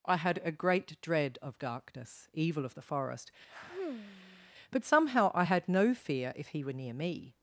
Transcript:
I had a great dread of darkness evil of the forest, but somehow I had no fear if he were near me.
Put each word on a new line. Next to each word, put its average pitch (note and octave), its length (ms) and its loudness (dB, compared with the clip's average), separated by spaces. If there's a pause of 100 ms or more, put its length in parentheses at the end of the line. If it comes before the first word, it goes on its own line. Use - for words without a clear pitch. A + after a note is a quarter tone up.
I F#3 120 2
had F3 260 0
a E3+ 80 -2
great F3+ 500 0
dread D3 400 0
of - 180 -12
darkness B2 720 -10
evil D#3+ 320 0
of B2 80 -10
the - 80 -16
forest, B2+ 500 -4 (1400)
but B3+ 160 0
somehow C4 480 6
I F3+ 100 4
had F3 260 4
no G3 280 4
fear C3 420 -2
if C#3+ 120 -10
he D3+ 140 -6
were C3+ 120 -6
near C3 180 -8
me. C#3+ 500 -6